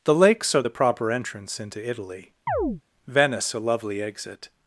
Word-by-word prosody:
'The 150 - +5
lakes 195 +6 +6
are 135 - +5
the 120 - -2
proper 120 -1 +1
entrance 110 -5 -5
into 105 +2 -9
Italy, 95 -6 -9 0.7
Venice 140 -2 +3
a 115 - -4
lovely 110 -3 -2
exit. 105 -1 -9
115 Hz, 155 wpm, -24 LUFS, 105-125 Hz, 0.7 s, lakes